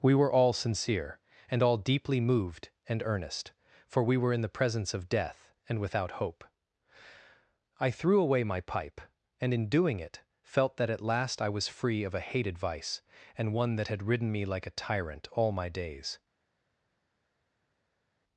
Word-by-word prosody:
We 135 +1 +8
were 140 -1 +5
all 125 -1 +8
sincere, 115 -5 -1 0.3
and 125 -1 +1
all 120 -1 +6
deeply 130 +4 +1
moved 115 -9 +1 0.2
and 115 0 -1
earnest, 95 -8 -3 0.3
for 130 - +2
we 125 +2 +4
were 125 -1 +3
in 120 -1 +1
the 110 - -1
presence 115 -3 0
of 95 -2 -6
death - - -2 0.2
and 115 -3 -2
without 100 -2 -2
hope. - - -5 1.3
I 130 - +3
threw 185 - +4
away 135 -7 +4
my 95 -4 -2
pipe, - - -6 0.4
and 125 0 +1
in 115 -3 +1
doing 155 - +3
it 80 - -12 0.2
felt 135 -1 +1
that 120 -2 +1
at 110 - -2
last 115 +2 0
I 105 - +1
was 105 -2 0
free 110 -4 -1
of 95 - -5
a - - -2
hated 105 -9 -2
vice - - -4 0.4
and 110 -2 -1
one 120 0 +1
that 105 -1 -1
had 105 -2 -4
ridden 115 +1 +1
me 100 -1 -2
like 95 0 -4
a - - -9
tyrant 85 -9 -4
all 110 -2 +2
my 90 -2 -3
days. 85 -5 -7
115 Hz, 175 wpm, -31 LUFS, 100-125 Hz, 1.3 s, We